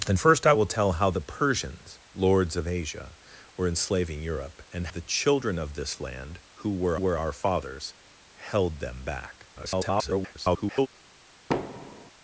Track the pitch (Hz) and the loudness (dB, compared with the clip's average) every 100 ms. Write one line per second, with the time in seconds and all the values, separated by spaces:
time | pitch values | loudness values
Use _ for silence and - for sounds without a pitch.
0 | - 95 160 160 156 110 104 - 101 82 | 2 6 6 6 6 6 4 4 2 4
1 | 98 87 - - 143 127 65 65 - - | 2 2 -6 -2 0 0 -4 -12 -18 -20
2 | - - 95 95 87 87 82 90 80 - | -16 0 4 4 4 -2 -2 -4 -4 -8
3 | 71 - - - - - 90 82 - 95 | -14 -18 -20 -20 -16 -2 -2 0 0 0
4 | 85 76 80 73 69 - - 90 85 87 | 0 -2 -4 -4 -6 -14 -12 -8 -6 -8
5 | - - 143 143 117 85 76 71 69 - | -4 0 2 2 0 -2 -4 -6 -6 -6
6 | 69 64 67 87 - - 107 95 90 85 | -10 -10 -12 -14 -18 -6 -4 0 0 2
7 | 92 82 80 - 98 87 69 67 - - | 0 0 -2 -2 0 0 -2 -12 -14 -16
8 | - - - - - 107 90 76 62 64 | -20 -20 -20 -18 -2 0 0 -2 -8 -8
9 | 65 67 - - - - - 92 92 101 | -8 -8 -10 -18 -20 -14 -4 -2 0 0
10 | - 95 92 - 92 90 101 - 135 - | 0 -2 -4 -2 0 2 0 0 -2 -4
11 | - - - - - - - - - - | -20 -20 -20 -20 -4 -2 -2 -12 -16 -18
12 | - - | -20 -20